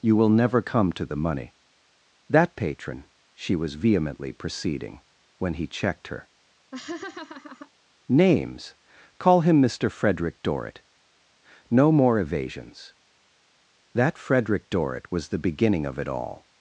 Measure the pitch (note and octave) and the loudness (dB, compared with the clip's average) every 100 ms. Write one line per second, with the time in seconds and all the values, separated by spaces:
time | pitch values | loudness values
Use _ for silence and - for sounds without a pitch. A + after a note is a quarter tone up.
0 | A#2 G#2+ A2 A2 A#2 A#2+ - B2 F#2 - | 4 4 6 4 4 0 0 0 0 -2
1 | E2 D2 E2 C#2 A#1+ _ _ _ _ _ | -8 -4 -4 -4 -8 _ _ _ _ _
2 | _ _ _ D3+ F3 - F2+ C#2 - C2 | _ _ _ 2 2 -2 -6 -6 -12 -14
3 | C#2+ _ _ _ - F2 D#2+ D2 A2+ G2 | -16 _ _ _ -4 -2 -2 0 2 2
4 | D#2 C2 C#2 - E2+ - F#2 C#2 G#1+ - | 0 -6 -12 -10 -10 -6 -6 -6 -8 -14
5 | _ _ _ _ F#2 D#2 D#2 - G#2 E2+ | _ _ _ _ -6 -4 -8 -4 -4 -6
6 | - - - _ _ _ _ B3+ - E4 | -12 -14 -16 _ _ _ _ -16 -14 -12
7 | F#4 F4 D#4 D4 D4 C#4 C#4+ _ _ _ | -12 -16 -18 -20 -20 -20 -20 _ _ _
8 | - B2+ F#3 A#2+ B1+ B1+ - _ _ - | 0 4 6 4 0 -12 -18 _ _ -20
9 | - _ F#3 F3+ D#3+ D#3 B2+ - A2+ - | -20 _ 4 4 6 4 4 2 -4 0
10 | A2 E2+ E2 - - C#2 A1+ - _ _ | 0 0 -4 -4 -4 -4 -6 -16 _ _
11 | _ _ _ _ _ - _ A#2 D3+ D#3 | _ _ _ _ _ -20 _ 4 6 6
12 | B2+ A2+ D#2 D#2 C2 C2+ A1+ - - _ | 4 2 0 -4 -6 -10 -18 -20 -20 _
13 | _ _ _ _ _ _ _ _ _ G#2+ | _ _ _ _ _ _ _ _ _ 0
14 | C3+ - - C3 G#2+ G2 _ F#2 C#2+ B1 | 0 -2 0 0 2 -2 _ -4 -2 -6
15 | - F2 D2+ F#2 F#2+ D2+ A2+ F2+ C#2+ C2+ | -6 -6 -4 -4 -4 0 0 0 -4 -6
16 | C2+ B1+ A#1 G1+ _ _ | -6 -6 -8 -14 _ _